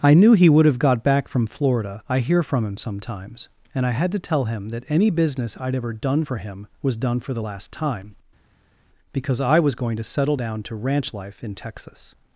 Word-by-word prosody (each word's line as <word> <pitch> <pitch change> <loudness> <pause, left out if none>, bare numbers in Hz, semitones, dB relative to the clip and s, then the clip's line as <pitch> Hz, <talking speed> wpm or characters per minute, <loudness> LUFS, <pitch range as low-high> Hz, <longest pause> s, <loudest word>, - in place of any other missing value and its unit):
I 145 +1 +8
knew 210 +8 +9
he 180 -5 +8
would 155 +1 +7
have 140 -5 +4
got 125 -5 +3
back 140 0 +2
from 120 -3 0
Florida. 110 -5 -2
I 130 0 +1
hear 175 +8 +2
from 130 -7 -1
him 100 -1 -6
sometimes, 100 +1 -9 0.3
and 130 -1 0
I 125 - +1
had 165 +10 0
to 205 - -1
tell 155 -7 -1
him 110 -2 -5
that 115 +1 -7
any 185 +9 +4
business 140 - -1
I'd 130 0 -3
ever 120 -2 -4
done 135 +8 -1
for 130 -5 -5
him 100 0 -11
was 130 -4 0
done 120 0 -1
for 130 +3 -6
the 115 -2 -5
last 105 -3 -7
time, 110 -10 -5 1.0
because 135 -1 -2
I 140 +4 +4
was 145 -6 +3
going 120 -2 -3
to 115 - -6
settle 145 +4 0
down 115 -5 -4
to 115 - -9
ranch 135 +5 -2
life 100 -1 -11
in 105 -4 -8
Texas. - - -13
125 Hz, 225 wpm, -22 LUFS, 110-145 Hz, 1.0 s, knew